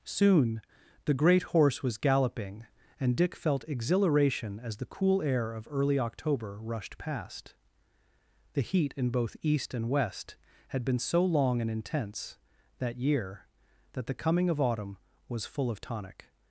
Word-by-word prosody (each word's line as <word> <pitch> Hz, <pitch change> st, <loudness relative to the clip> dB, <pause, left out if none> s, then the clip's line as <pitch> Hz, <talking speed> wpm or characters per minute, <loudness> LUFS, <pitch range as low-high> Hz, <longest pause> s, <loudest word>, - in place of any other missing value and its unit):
Soon 145 Hz, -, +4 dB, 0.4 s
the 145 Hz, -, +3 dB
great 175 Hz, +7 st, +6 dB
horse 145 Hz, -6 st, +4 dB
was 120 Hz, -5 st, -1 dB
galloping, 120 Hz, -6 st, 0 dB, 0.3 s
and 125 Hz, -2 st, +2 dB
Dick 175 Hz, +4 st, +2 dB
felt 140 Hz, -5 st, -1 dB
exhilaration 145 Hz, -, +2 dB
as 115 Hz, -3 st, -7 dB
the -, -, -6 dB
cool 190 Hz, 0 st, +1 dB
air 125 Hz, -6 st, 0 dB
of 110 Hz, 0 st, -9 dB
early 140 Hz, -1 st, +2 dB
October 115 Hz, -3 st, -3 dB
rushed 110 Hz, -2 st, -7 dB
past. -, -, -7 dB, 1.0 s
The 140 Hz, -, +1 dB
heat 150 Hz, 0 st, 0 dB
in 125 Hz, -2 st, +1 dB
both 120 Hz, -2 st, -1 dB
east 150 Hz, -5 st, 0 dB
and 115 Hz, -2 st, -2 dB
west 130 Hz, -7 st, -1 dB, 0.3 s
had 130 Hz, -3 st, -3 dB
been 125 Hz, -2 st, +1 dB
so 170 Hz, +8 st, +2 dB
long 140 Hz, -9 st, +2 dB
and 115 Hz, -, -1 dB
intense, 110 Hz, 0 st, -5 dB, 0.4 s
that 120 Hz, -1 st, -3 dB
year, 125 Hz, -8 st, -1 dB, 0.5 s
that 125 Hz, -2 st, -6 dB
the 135 Hz, -, -2 dB
coming 170 Hz, +6 st, +1 dB
of 160 Hz, -3 st, 0 dB
autumn 105 Hz, -7 st, -1 dB, 0.3 s
was 115 Hz, -3 st, -4 dB
full 135 Hz, -4 st, -2 dB
of 110 Hz, -4 st, -5 dB
tonic. 105 Hz, -6 st, -9 dB
130 Hz, 155 wpm, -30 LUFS, 115-150 Hz, 1.0 s, great